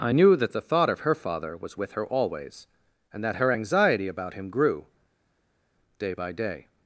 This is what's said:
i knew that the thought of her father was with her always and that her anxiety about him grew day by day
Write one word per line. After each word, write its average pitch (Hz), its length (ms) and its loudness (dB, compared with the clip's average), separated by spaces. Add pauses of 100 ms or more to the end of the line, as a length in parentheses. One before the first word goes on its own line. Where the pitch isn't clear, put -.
i 117 120 2
knew 180 260 8
that 117 160 -2
the 110 80 -2
thought 165 260 2
of 101 120 -2
her 156 140 0
father 82 440 -6
was 85 180 -12
with 98 160 -6
her 107 140 -4
always 82 600 -4 (440)
and 104 100 -10
that 110 140 -2
her 127 160 2
anxiety 117 560 2
about 92 280 -8
him 95 140 -10
grew 101 380 0 (1120)
day 95 140 -4
by 90 220 -6
day 87 340 -6 (180)